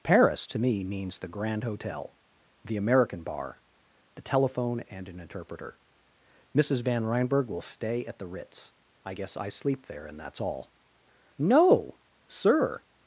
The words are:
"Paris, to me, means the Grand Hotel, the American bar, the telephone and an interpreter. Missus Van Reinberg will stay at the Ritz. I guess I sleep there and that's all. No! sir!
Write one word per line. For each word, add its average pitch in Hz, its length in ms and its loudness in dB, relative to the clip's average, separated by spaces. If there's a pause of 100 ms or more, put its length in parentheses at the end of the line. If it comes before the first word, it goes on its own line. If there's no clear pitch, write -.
"Paris, 165 440 6
to - 100 -4
me, 110 260 2
means 95 360 -4
the 95 80 -8
Grand 107 360 -4
Hotel, 98 520 -6 (500)
the 110 120 -2
American 107 440 4
bar, 71 400 -8 (540)
the - 60 -16
telephone 131 600 0
and 95 260 -10
an 90 120 -12
interpreter. 85 580 -12 (760)
Missus 139 280 2
Van 120 240 0
Reinberg 123 420 2
will 87 140 -6
stay 120 440 -6
at - 140 -12
the 98 80 -8
Ritz. - 440 -12 (340)
I 95 80 -8
guess 95 260 -8
I 101 120 -4
sleep 131 400 -4
there 73 180 -12
and 76 140 -12
that's 73 220 -10
all. 76 300 -4 (680)
No! 185 600 4 (300)
sir! - 560 2 (240)